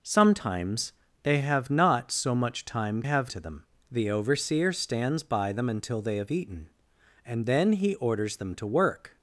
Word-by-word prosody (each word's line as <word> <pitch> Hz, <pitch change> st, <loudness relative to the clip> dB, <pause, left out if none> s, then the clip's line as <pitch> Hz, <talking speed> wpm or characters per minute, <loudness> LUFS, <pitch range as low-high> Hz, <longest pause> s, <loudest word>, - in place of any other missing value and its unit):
Sometimes, 115 Hz, -, +3 dB, 0.3 s
they 145 Hz, 0 st, +4 dB
have 140 Hz, -2 st, 0 dB
not 140 Hz, -6 st, +4 dB
so 130 Hz, -, +1 dB
much 120 Hz, +1 st, -1 dB
time 110 Hz, -1 st, -3 dB
have 135 Hz, -1 st, 0 dB
to 95 Hz, -7 st, -9 dB
them. 80 Hz, -3 st, -13 dB, 0.3 s
The 115 Hz, -4 st, -1 dB
overseer 145 Hz, -, +1 dB
stands 140 Hz, -2 st, -1 dB
by 100 Hz, -9 st, -1 dB
them 120 Hz, +4 st, -2 dB
until 110 Hz, +1 st, -4 dB
they 105 Hz, -1 st, -3 dB
have 100 Hz, +4 st, -5 dB
eaten, 95 Hz, -, -5 dB, 0.6 s
and 115 Hz, -1 st, -4 dB
then 160 Hz, +12 st, +4 dB
he 200 Hz, -1 st, +1 dB
orders 110 Hz, -, -2 dB
them 95 Hz, -3 st, -8 dB
to 105 Hz, -, -7 dB
work. -, -, 0 dB
120 Hz, 170 wpm, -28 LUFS, 105-145 Hz, 0.6 s, they